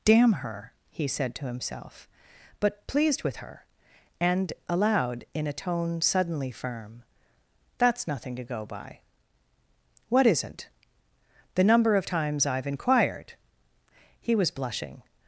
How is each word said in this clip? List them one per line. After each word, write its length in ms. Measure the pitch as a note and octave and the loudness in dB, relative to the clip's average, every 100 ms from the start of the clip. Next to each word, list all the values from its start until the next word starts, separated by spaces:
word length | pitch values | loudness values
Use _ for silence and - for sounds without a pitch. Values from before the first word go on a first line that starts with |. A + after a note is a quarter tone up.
"Damn 280 | - A3 A#3+ | 6 6 6
her!" 400 | D#3 A#2+ G2+ G#2+ _ _ | 4 -4 -10 -14 _ _
he 180 | - C#3+ | -6 -4
said 280 | - B2+ | -2 -4
to 100 | - | -4
himself, 600 | C3+ B2 - B2 - - - _ - - - _ | -6 -6 -8 -10 -12 -18 -20 _ -20 -20 -20 _
but 260 | G#3 - - | -2 -2 -2
pleased 360 | C#4+ D#4 - | 2 2 2
with 140 | C#3+ - | -2 -4
her. 280 | - - _ _ _ _ _ _ | -14 -16 _ _ _ _ _ _
And 340 | F3 F#3 F#3 - - | 0 2 -2 -6 -2
aloud, 560 | F3 G#3+ G3+ B2 B2 - | 0 2 2 0 -4 -8
in 140 | - D3+ | -4 -4
a 60 | |
tone 480 | C#3 - E3+ E3+ E3 | -4 -4 -2 -2 -2
suddenly 500 | - F#3 F3 D#3 C3 | 0 0 0 -2 -4
firm, 520 | - B2+ A#2+ G#2+ A#2 - _ _ _ _ _ _ _ | -6 -8 -8 -12 -18 -20 _ _ _ _ _ _ _
"That's 300 | B3 A#3+ - | 0 0 -6
nothing 280 | C#3 C3 | -6 -6
to 80 | B2+ | -8
go 220 | A#2+ A#2 | -6 -8
by." 340 | G#2+ G2+ - - _ _ _ _ _ _ _ _ _ _ _ | -6 -10 -12 -18 _ _ _ _ _ _ _ _ _ _ _
"What 180 | B3+ B3 | 4 4
isn't?" 420 | D#3+ F#2+ - - _ _ _ _ _ _ _ _ | 4 -4 -14 -20 _ _ _ _ _ _ _ _
"The 80 | - | 2
number 320 | G3 A#3 A3+ | 4 6 4
of 120 | G#3 | 2
times 420 | - F3 D3+ D3 D3 | 0 -2 -2 0 -2
I've 200 | C3 C3+ | -2 -2
inquired." 680 | C#3 - C4 C#3+ F2 - - _ _ _ _ _ _ _ _ | -4 2 4 2 -2 -14 -20 _ _ _ _ _ _ _ _
He 140 | - | 0
was 160 | A3+ E3 | 2 2
blushing. 520 | - B2+ - - - _ _ | -2 -6 -6 -10 -12 _ _